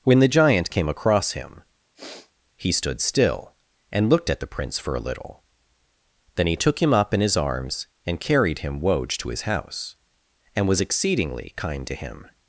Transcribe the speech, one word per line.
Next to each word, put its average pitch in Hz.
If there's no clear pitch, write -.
When 127
the 131
Giant 127
came 80
across 104
him, 67
he -
stood 67
still 80
and 107
looked 170
at 73
the -
Prince -
for 69
a 62
little; -
then 87
he 82
took -
him 156
up 104
in 101
his 104
arms 65
and 85
carried 117
him 71
woj 76
to -
his 60
house, -
and 98
was 95
exceedingly 95
kind 69
to 69
him. 69